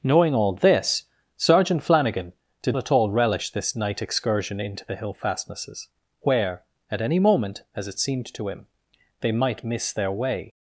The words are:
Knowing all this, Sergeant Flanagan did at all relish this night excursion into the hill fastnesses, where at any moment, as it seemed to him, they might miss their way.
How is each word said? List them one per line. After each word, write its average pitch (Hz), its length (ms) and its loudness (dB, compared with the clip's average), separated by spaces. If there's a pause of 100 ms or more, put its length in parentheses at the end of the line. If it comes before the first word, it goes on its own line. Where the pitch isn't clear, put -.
Knowing 151 300 4
all 104 200 2
this, 131 500 2 (340)
Sergeant 175 460 4
Flanagan 113 500 0 (280)
did 143 160 0
at 131 160 -2
all 113 180 4
relish 107 400 0
this - 260 -6
night 107 260 -4
excursion 104 580 -2
into 104 260 -8
the 98 100 -6
hill 104 180 -8
fastnesses, - 760 -8 (320)
where 104 420 0 (280)
at 107 120 -4
any 151 180 0
moment, 156 420 2 (140)
as 98 120 -6
it 98 100 -10
seemed 131 360 -4
to 104 140 -6
him, 92 180 -10 (540)
they 117 120 0
might 120 320 -2
miss 117 280 -4
their 98 200 -2
way. 107 420 -4 (200)